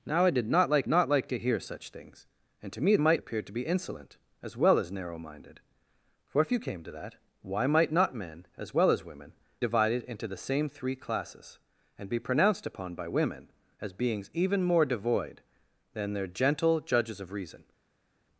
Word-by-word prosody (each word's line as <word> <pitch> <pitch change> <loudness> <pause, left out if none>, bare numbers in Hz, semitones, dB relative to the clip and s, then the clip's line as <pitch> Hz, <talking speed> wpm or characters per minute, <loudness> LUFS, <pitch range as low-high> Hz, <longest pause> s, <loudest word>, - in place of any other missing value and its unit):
Now 170 +4 +3
I 185 - +6
did 125 -7 -1
not 180 +1 +4
like 145 -3 +2
not 175 0 +4
like 145 -3 +2
to 125 - -2
hear 120 0 0
such - - -10
things; - - -17 0.4
and - - -10
to 110 - -9
me 200 +8 +6
might 160 +1 +4
appeared 110 -8 -5
to 100 - -14
be 120 +2 -3
insolent, 175 - -4 0.2
as - - -10
well - - +6
as 85 - -2
narrow 90 -3 -7
minded. 80 -2 -14 0.7
For 150 - +2
if 155 - -2
you 245 - +2
came 90 - -7
to - - -11
that, - - -11 0.3
why 100 +6 -2
might 155 +4 +4
not 175 -3 +3
men, 85 -5 -10
as - - -10
well - - +6
as - - 0
women, - - -15 0.3
divided 115 0 +2
into 115 -2 -7
the 95 -2 -8
same 145 +8 -1
three 130 0 -5
classes, - - -7 0.4
and 100 - -10
be 120 - -1
pronounced 155 - +2
upon 90 -2 -7
by 85 -1 -7
women, - - -2 0.3
as 100 - -7
beings 105 -2 -3
even 185 +2 +1
more 170 -3 +5
devoid 120 -3 -2 0.5
than 105 -1 -4
their 100 -1 -3
gentle 150 - +2
judges 115 -6 0
of 95 -1 -10
reason? 100 -4 -9
120 Hz, 200 wpm, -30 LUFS, 100-155 Hz, 0.7 s, I